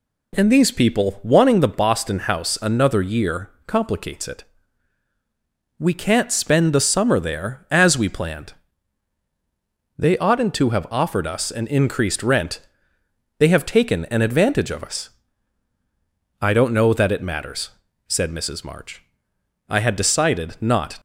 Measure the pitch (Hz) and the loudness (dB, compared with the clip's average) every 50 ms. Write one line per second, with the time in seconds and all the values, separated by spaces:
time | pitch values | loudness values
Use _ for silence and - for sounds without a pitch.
0 | _ _ _ _ _ _ - - 196 214 247 277 254 - - - 127 113 - 110 | _ _ _ _ _ _ -2 0 2 4 6 6 4 4 4 2 2 2 4 2
1 | 101 98 - - - 110 131 185 247 269 240 190 147 110 - - 107 110 113 - | 0 0 -2 -4 0 4 6 6 6 6 4 4 2 2 0 0 2 2 2 0
2 | - - 101 - - - 101 82 85 - - - 107 107 113 120 135 139 120 104 | -2 -4 -4 -4 -2 -2 -4 -2 -2 -6 -6 -4 -2 -2 2 2 2 2 2 0
3 | 92 92 107 117 107 85 80 87 95 - _ _ _ - - 220 220 - 208 - | 0 0 -2 -2 -2 -2 -4 -6 -8 -12 _ _ _ -2 -2 -2 -2 -2 -6 -6
4 | - - 71 - - - 64 - - _ _ _ _ _ _ _ _ _ _ _ | -6 -12 -12 -10 -12 -12 -12 -14 -18 _ _ _ _ _ _ _ _ _ _ _
5 | _ _ _ _ _ _ _ _ _ _ _ _ _ _ _ _ 151 180 180 - | _ _ _ _ _ _ _ _ _ _ _ _ _ _ _ _ -2 -2 -2 0
6 | - 202 214 240 - - - - - - 151 165 170 160 143 139 - - - 190 | 0 2 2 2 2 -2 -4 -6 0 2 2 2 2 2 2 2 0 2 0 0
7 | 214 247 180 98 80 82 78 76 87 107 131 - _ _ 151 170 185 180 151 131 | 2 2 0 0 0 -4 -6 -6 -8 -10 -10 -12 _ _ 2 4 4 4 4 2
8 | 107 90 - - 87 80 78 76 76 - - _ _ _ _ _ _ _ _ _ | 0 -2 -2 -6 -8 -8 -8 -10 -14 -18 -20 _ _ _ _ _ _ _ _ _
9 | _ _ _ _ _ _ _ _ _ _ _ _ _ _ _ _ _ _ _ - | _ _ _ _ _ _ _ _ _ _ _ _ _ _ _ _ _ _ _ 0
10 | - 156 185 - 170 190 240 247 247 202 - - 143 120 113 101 82 - 113 123 | 0 0 2 2 2 0 0 2 0 -2 0 0 0 2 2 -2 -4 -4 -4 -2
11 | 160 - - 101 78 78 87 - - - - 117 117 - 143 139 139 127 - - | -2 0 -2 -4 -4 -4 -6 -6 -8 -8 -6 -6 -6 -2 0 0 0 0 0 -2
12 | 117 95 - - - 117 135 117 82 80 - - _ _ _ _ _ _ _ _ | -2 -2 -2 -2 0 0 0 0 0 -4 -10 -14 _ _ _ _ _ _ _ _
13 | _ _ _ _ _ _ _ _ 151 160 185 160 - - - 226 240 - 104 85 | _ _ _ _ _ _ _ _ 2 4 4 2 0 2 2 2 2 2 -2 -4
14 | 82 - 117 113 110 110 120 151 196 269 285 - 90 - 76 - - - - - | -4 -4 0 0 0 2 2 2 2 2 2 -2 -2 -4 -6 -10 -10 -12 -12 -12
15 | - - _ _ _ _ _ _ _ _ _ _ _ _ _ _ _ _ _ _ | -12 -14 _ _ _ _ _ _ _ _ _ _ _ _ _ _ _ _ _ _
16 | _ _ _ _ _ _ _ _ 101 104 104 113 131 120 117 110 113 113 110 - | _ _ _ _ _ _ _ _ -2 2 4 4 2 4 2 2 2 2 4 2
17 | 107 92 101 - 92 92 78 76 71 - - - - - _ _ _ _ _ _ | 2 0 0 -4 -4 -6 -8 -8 -10 -10 -10 -10 -12 -12 _ _ _ _ _ _
18 | _ _ - - 90 80 82 80 - - 71 - - 69 67 69 64 - - - | _ _ -4 -4 -4 -4 -4 -8 -8 -10 -10 -12 -12 -14 -16 -16 -18 -20 -20 -20
19 | _ _ _ _ _ _ _ _ _ _ _ _ _ _ 104 107 107 120 104 95 | _ _ _ _ _ _ _ _ _ _ _ _ _ _ -2 0 0 0 -2 0
20 | 95 - - - 156 165 123 87 80 80 - - 110 113 120 101 76 - - - | -2 0 0 0 0 0 0 -2 -6 -10 -10 -6 -2 0 0 0 -2 -6 -10 -18